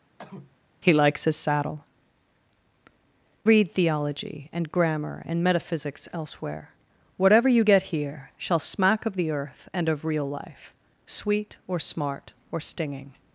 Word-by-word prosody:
He 180 - +7
likes 145 -2 +4
his 155 -1 +2
saddle. 150 -1 -1 1.6
Read 215 -4 +5
theology, 150 -3 -2
and 170 -2 -5
grammar, 160 -4 -1
and 170 +1 -1
metaphysics 165 -5 -1
elsewhere. 80 - -8 0.5
Whatever 215 +7 +6
you 240 -3 +6
get 195 -3 +4
here, 145 -2 -5
shall 170 -2 +1
smack 190 +7 +2
of 205 -4 -3
the 175 -3 0
earth 145 -3 -6
and 175 -1 -2
of 155 -2 -1
real 155 -3 -2
life, 140 0 -10 0.3
sweet, 210 0 -1
or 180 -1 -2
smart, 145 -3 -2 0.2
or - - -3
stinging. 140 -4 -3
160 Hz, 130 wpm, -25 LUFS, 145-185 Hz, 1.6 s, He